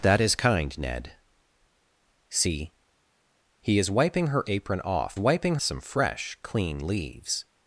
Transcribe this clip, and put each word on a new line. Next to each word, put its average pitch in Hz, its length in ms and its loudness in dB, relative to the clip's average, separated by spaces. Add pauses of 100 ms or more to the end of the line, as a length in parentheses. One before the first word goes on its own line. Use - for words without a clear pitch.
That 98 200 6
is 107 120 4
kind, 87 460 2
Ned. 62 340 -6 (1160)
See, 78 440 -2 (880)
he 104 180 4
is 95 120 2
wiping 165 380 2
her 139 200 0
apron 101 320 -2
off 87 400 -2
wiping 165 420 2
some - 200 -4
fresh, - 600 -4
clean 85 440 -2
leaves. 76 600 -6 (220)